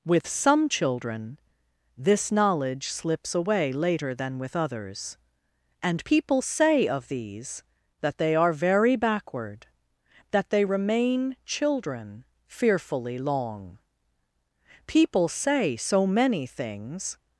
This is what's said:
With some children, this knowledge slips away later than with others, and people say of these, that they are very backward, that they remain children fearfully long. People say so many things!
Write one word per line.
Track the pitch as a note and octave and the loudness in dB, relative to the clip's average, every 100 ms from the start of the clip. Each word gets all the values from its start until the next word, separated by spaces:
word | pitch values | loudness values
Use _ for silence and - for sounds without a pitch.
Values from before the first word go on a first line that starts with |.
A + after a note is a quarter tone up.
With | D#3+ E3+ - | 4 2 2
some | - C#4 D4+ D#4 | 0 4 4 2
children, | - D3 B2 A#2+ A2 A2 C#3+ _ _ _ _ _ | 0 0 -2 -4 -6 -8 -14 _ _ _ _ _
this | - C#3 G3+ - | -4 2 2 2
knowledge | G#3 G#3 E3 C3 C3+ - | 2 4 2 -2 -4 -8
slips | - E3 D#3+ - | -6 -2 -2 -2
away | F3 F3 G#3+ C#3+ | -2 0 0 0
later | C3+ F3 E3 C#3 | 0 0 0 -2
than | B2+ C3 C3 | -4 -6 -6
with | C3 | -6
others, | F3 D#3 A#2+ G2 G2+ - - _ _ _ _ _ _ | -2 -2 -4 -10 -10 -12 -14 _ _ _ _ _ _
and | F3 E3 | -4 -4
people | - D#4 - C4 | 2 2 4 0
say | - - D#4 D4+ D#3 | 0 2 4 4 2
of | C3+ - | -2 -4
these, | C3 A2 G2+ B2+ - _ _ _ _ | -6 -6 -10 -12 -16 _ _ _ _
that | D3+ - | -6 0
they | D#3+ D#3+ | 2 4
are | E3+ | 2
very | D3+ F3 G3 A#3 | 2 2 4 4
backward, | B3+ A#3 G#3 - B2+ A2 G#2 - _ _ _ _ _ _ | 2 0 -2 -6 -10 -10 -14 -20 _ _ _ _ _ _
that | G3+ F#3+ | -2 2
they | G#3 | 0
remain | G3+ G3 G3 A3+ B3 B3+ C4 C4 - | 2 0 0 2 2 0 -2 -6 -10
children | - D4 C#4 D#3 B2 G#2 G#2 - _ _ | -2 0 0 -4 -8 -10 -16 -20 _ _
fearfully | - A#3+ F#3+ - C#3 A#2+ B2 | 0 2 2 0 -4 -4 -4
long. | C#3 C#3 A#2+ G#2 F#2+ F2+ _ _ _ _ _ _ _ _ _ - - | -2 -2 -4 -8 -14 -18 _ _ _ _ _ _ _ _ _ -20 0
People | D#4 D#4+ G3 E3+ | 4 4 4 0
say | - C#4+ C#4+ F3 A2+ | 0 0 2 0 -2
so | - G3 F#3+ | 0 2 4
many | G3+ C4 F#3+ B2+ | 2 2 0 -4
things! | - A#2 G2+ A2+ F3 - - _ | -8 -8 -8 -10 -10 -10 -12 _